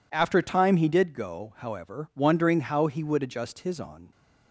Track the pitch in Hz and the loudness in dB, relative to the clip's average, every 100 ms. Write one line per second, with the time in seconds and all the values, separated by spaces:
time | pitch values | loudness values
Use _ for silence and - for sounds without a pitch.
0 | _ 156 165 185 - 185 190 185 160 170 | _ -2 2 2 2 2 4 4 4 2
1 | 185 123 98 85 107 - 123 101 82 113 | 0 -4 -10 -10 -12 -12 -10 -10 -10 -14
2 | 156 - 143 165 170 165 117 147 156 139 | -14 0 2 4 2 2 0 0 0 -2
3 | 151 151 135 120 120 - 185 160 85 120 | -2 -2 -2 -6 -10 -8 -8 -8 -12 -16
4 | 87 _ _ _ _ | -20 _ _ _ _